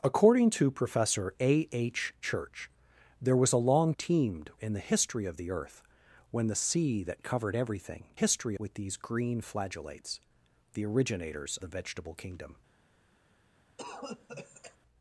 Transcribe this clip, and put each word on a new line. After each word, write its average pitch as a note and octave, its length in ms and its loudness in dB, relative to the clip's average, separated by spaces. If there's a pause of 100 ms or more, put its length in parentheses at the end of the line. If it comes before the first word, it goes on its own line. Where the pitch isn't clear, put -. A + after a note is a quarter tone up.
According A3+ 480 8
to C#3 200 4
Professor A2+ 680 0
A C#3+ 320 4
H A#2+ 500 -4
Church - 500 -6 (500)
there B2+ 140 4
was B2+ 180 6
a A#2+ 140 4
long D#3 300 4
teemed A2+ 640 0
in A2 140 -4
the G2 120 -6
history B2 380 0
of E2+ 120 -6
the F2 120 -8
earth E2 320 -6 (480)
when A#2 200 0
the G#2 60 -2
sea C3 480 0
that E2+ 200 -8
covered A2+ 320 -2
everything G#2 640 -6
history B2 400 0
with G#2 160 -6
these F#2+ 240 -6
green A#2+ 440 -2
flagellates F2 760 -8 (540)
the G#2+ 120 -4
originators F2 760 -2
the F#2 60 -10
Vegetable E2 460 -10
Kingdom. F2 440 -14 (2500)